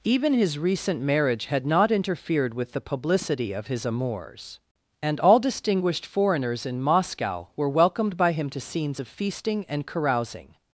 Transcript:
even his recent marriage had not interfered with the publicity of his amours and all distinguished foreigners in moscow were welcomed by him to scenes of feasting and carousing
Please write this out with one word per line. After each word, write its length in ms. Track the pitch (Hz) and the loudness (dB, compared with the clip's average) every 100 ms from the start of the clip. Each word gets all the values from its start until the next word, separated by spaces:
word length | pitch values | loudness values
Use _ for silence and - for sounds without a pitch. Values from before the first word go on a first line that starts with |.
even 300 | 214 254 294 | 2 2 4
his 240 | 254 190 147 | 4 2 0
recent 420 | 175 196 - 151 | 0 0 -2 -2
marriage 460 | 139 147 143 117 | 0 2 2 0
had 200 | - 139 | -2 -2
not 260 | 135 165 220 | 2 2 4
interfered 640 | 214 190 170 - 160 127 | 2 0 -6 0 0 0
with 160 | 117 120 | -2 -4
the 100 | 139 | -6
publicity 720 | - 131 147 185 - 135 110 | -4 -4 0 0 0 -2 -2
of 140 | 98 107 | -4 -4
his 180 | 123 | -4
amours 720 | 120 117 127 101 71 - - - _ _ _ _ | -2 -2 -2 -4 -8 -16 -18 -20 _ _ _ _
and 180 | 151 151 | -4 4
all 200 | 175 233 | 6 6
distinguished 680 | 262 - - 190 180 165 - | 4 -2 -2 0 0 -2 -4
foreigners 580 | 202 202 160 123 120 | 0 2 2 0 -2
in 160 | 135 127 | -4 -2
moscow 680 | 135 175 175 - 107 90 87 | 2 2 2 -4 -4 -4 -8
were 140 | - 143 | -4 0
welcomed 480 | 143 180 202 214 180 | 4 4 4 -4 2
by 140 | 175 | 0
him 180 | 160 147 | 2 -4
to 100 | 139 | -6
scenes 400 | - 165 147 139 | -6 -4 -4 -4
of 100 | 123 | -10
feasting 580 | - 202 - 220 214 190 | -6 -6 -4 -4 -4 -4
and 180 | 147 - | -6 -4
carousing 680 | 170 147 120 117 87 69 _ _ | -2 0 0 -2 -10 -18 _ _